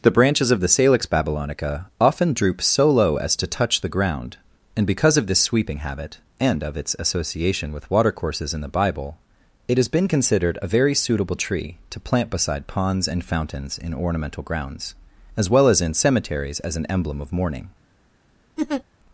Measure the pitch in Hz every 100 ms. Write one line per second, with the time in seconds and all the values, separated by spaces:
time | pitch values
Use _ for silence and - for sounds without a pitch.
0 | 113 101 131 147 123 113 90 - 131 123
1 | - 80 76 76 71 73 73 73 92 _
2 | 120 - 175 120 95 90 - - 151 131
3 | 95 73 76 - 90 - 120 - 85 90
4 | 95 71 60 - _ _ _ - 98 95
5 | 156 151 101 92 - 117 107 71 73 69
6 | 76 - _ _ 131 82 76 76 - -
7 | 90 87 82 - 87 95 76 76 - 98
8 | 113 - 80 76 76 80 73 87 98 76
9 | 69 - _ _ _ _ - 123 117 160
10 | 190 147 117 101 85 85 87 113 143 139
11 | - 110 92 90 - 87 76 85 - -
12 | - 123 117 90 - 71 - 101 95 95
13 | 92 87 - 82 78 71 69 - 85 78
14 | 85 82 73 - - 82 69 71 - -
15 | - _ - - 92 127 135 90 85 80
16 | 143 120 - 73 69 71 90 82 78 92
17 | 76 71 71 87 90 69 92 _ _ _
18 | _ _ _ _ _ - 311 277 _ _
19 | _